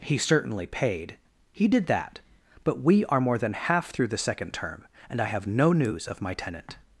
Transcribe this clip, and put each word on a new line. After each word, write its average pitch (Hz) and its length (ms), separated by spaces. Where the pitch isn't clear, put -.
He 147 160
certainly 113 480
paid, 90 520
he 202 160
did 208 200
that, 92 320
but 143 180
we 190 240
are 135 160
more 123 160
than 110 160
half - 380
through 127 180
the 104 80
second - 360
term - 320
and 120 100
I 110 60
have 104 200
no 131 280
news 113 340
of - 140
my 92 120
tenant." - 440